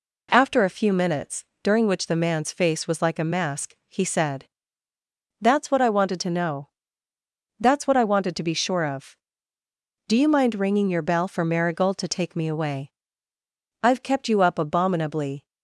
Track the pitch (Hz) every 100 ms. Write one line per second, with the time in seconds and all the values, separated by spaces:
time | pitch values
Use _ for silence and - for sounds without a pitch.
0 | _ _ _ 220 269 262 190 - 214 185
1 | 180 143 - - _ _ 196 220 220 180
2 | - 165 170 160 151 - 175 160 - 160
3 | 165 160 160 175 160 143 - _ _ -
4 | 185 - 151 135 - _ _ _ _ _
5 | _ _ _ _ 220 294 - 269 247 202
6 | 190 180 185 175 175 139 143 _ _ _
7 | _ _ _ _ _ _ 233 285 - 262
8 | 220 202 185 165 165 160 - 185 151 135
9 | - _ _ _ _ _ _ _ _ _
10 | - 226 302 294 254 214 196 208 196 175
11 | 156 170 185 - 165 165 170 165 190 190
12 | 180 - 170 170 160 156 151 139 139 _
13 | _ _ _ _ _ _ _ _ 233 254
14 | - 269 - 214 180 175 156 170 190 175
15 | 156 156 143 139 _ _